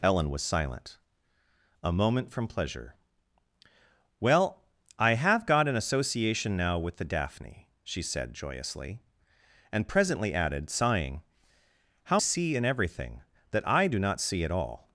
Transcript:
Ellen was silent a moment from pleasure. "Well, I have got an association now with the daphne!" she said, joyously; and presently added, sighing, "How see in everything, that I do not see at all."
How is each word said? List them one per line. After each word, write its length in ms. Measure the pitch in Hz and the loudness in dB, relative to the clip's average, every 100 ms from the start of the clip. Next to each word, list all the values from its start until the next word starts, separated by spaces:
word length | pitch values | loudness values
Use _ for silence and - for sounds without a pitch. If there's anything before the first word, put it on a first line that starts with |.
Ellen 280 | 95 92 73 | 4 4 0
was 120 | 71 | -2
silent 560 | - 82 71 62 - - _ _ _ _ _ _ _ _ | -2 -2 -2 -6 -14 -20 _ _ _ _ _ _ _ _
a 80 | 85 | 0
moment 400 | 87 107 123 - | 4 4 2 -2
from 160 | - 113 | -6 -4
pleasure. 480 | - 76 62 58 - _ _ _ _ _ _ _ _ _ _ _ _ | -4 -4 -6 -14 -18 _ _ _ _ _ _ _ _ _ _ _ _
"Well, 420 | 113 160 190 - _ _ _ - | 4 4 4 -2 _ _ _ 0
I 160 | 113 | 2
have 320 | 117 170 226 208 | 4 4 2 4
got 200 | 151 147 | 4 4
an 80 | |
association 800 | 120 - 135 135 120 110 110 110 | 0 0 0 0 0 0 0 0
now 220 | 95 87 87 | 0 2 0
with 200 | 85 - | -2 -6
the 80 | |
daphne!" 640 | 78 78 71 - - - _ _ | -4 -2 -4 -8 -16 -16 _ _
she 180 | - 92 | -10 -8
said, 320 | - - 60 | -4 -6 -6
joyously; 680 | 58 71 65 - 73 71 107 _ _ _ _ _ - _ | -8 -10 -8 -10 -10 -10 -12 _ _ _ _ _ -20 _
and 160 | 107 110 | -4 2
presently 460 | 196 185 143 104 | 2 4 2 0
added, 360 | 82 80 71 73 | 0 0 -2 -4
sighing, 540 | - 120 107 69 71 _ _ _ _ _ _ _ _ | 0 2 2 -2 -8 _ _ _ _ _ _ _ _
"How 160 | - | 0
see 400 | 196 - 175 170 | 0 2 -2 0
in 100 | 131 | 0
everything, 580 | 120 127 90 - 60 57 _ _ _ | 0 0 -2 -4 -12 -12 _ _ _
that 160 | 107 - | -4 2
I 200 | 143 190 | 2 2
do 120 | 107 | 2
not 220 | 98 - | 0 -2
see 240 | - 95 | -4 -2
at 60 | 82 | 0
all." 380 | 90 64 55 _ | -2 -4 -8 _